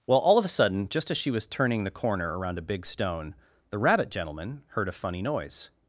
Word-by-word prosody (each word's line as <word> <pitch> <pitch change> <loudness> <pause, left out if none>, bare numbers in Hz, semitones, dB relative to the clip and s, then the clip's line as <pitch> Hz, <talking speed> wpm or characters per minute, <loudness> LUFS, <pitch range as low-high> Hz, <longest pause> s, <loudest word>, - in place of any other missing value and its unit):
Well, 130 +2 +7
all 195 - +7
of 235 - +5
a - - -1
sudden, 100 - +3
just 160 +6 -1
as 165 - +1
she 150 -1 0
was 110 -2 -2
turning 120 -2 0
the 95 - -4
corner 90 -7 -2
around 90 -1 -4
a 85 - -7
big 95 +1 -5
stone, 85 -7 -4 0.3
the - - -6
rabbit - - +4
gentleman 85 - -7
heard 105 -9 -2
a 90 - -5
funny 90 -1 -6
noise. - - -4
100 Hz, 235 wpm, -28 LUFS, 90-130 Hz, 0.3 s, Well